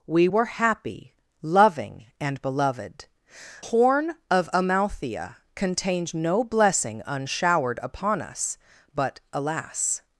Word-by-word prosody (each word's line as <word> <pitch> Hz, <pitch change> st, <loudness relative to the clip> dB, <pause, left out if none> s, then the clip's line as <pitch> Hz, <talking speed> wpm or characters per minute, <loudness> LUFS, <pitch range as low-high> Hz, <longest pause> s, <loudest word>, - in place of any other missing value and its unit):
We 170 Hz, +2 st, +5 dB
were 220 Hz, +5 st, +1 dB
happy, 220 Hz, -, -1 dB, 0.3 s
loving, 175 Hz, -, +4 dB
and 140 Hz, -2 st, -4 dB
beloved; 135 Hz, -, -3 dB, 0.5 s
horn 270 Hz, +8 st, +3 dB, 0.2 s
of 185 Hz, -2 st, +3 dB
Amalthea 185 Hz, +3 st, -1 dB, 0.2 s
contained 180 Hz, -3 st, -2 dB
no 170 Hz, +10 st, 0 dB
blessing 190 Hz, -, +2 dB
unshowered 140 Hz, -1 st, 0 dB
upon 195 Hz, +12 st, -3 dB
us, -, -, -4 dB, 0.4 s
but, -, -, -3 dB
alas! -, -, -2 dB
180 Hz, 100 wpm, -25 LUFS, 140-210 Hz, 0.5 s, We